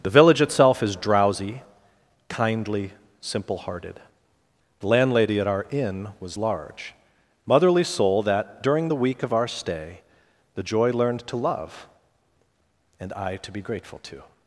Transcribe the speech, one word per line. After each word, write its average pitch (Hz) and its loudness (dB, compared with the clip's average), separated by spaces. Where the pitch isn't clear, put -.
The - -2
village 147 8
itself 135 4
is 101 0
drowsy, 101 0
kindly, 107 -4
simple - -8
hearted. 90 -12
The 98 -6
landlady 113 2
at 101 0
our 101 -2
inn 104 -6
was 92 -12
large, 101 -6
motherly 175 4
soul 101 2
that, 101 -2
during 156 0
the 160 0
week 131 0
of 117 -4
our 113 0
stay, 85 -10
the 98 -8
Joy 110 0
learned 120 -2
to - -8
love, 120 -6
and 95 -12
I 98 -8
to - -16
be 98 -10
grateful 98 -10
to. 67 -18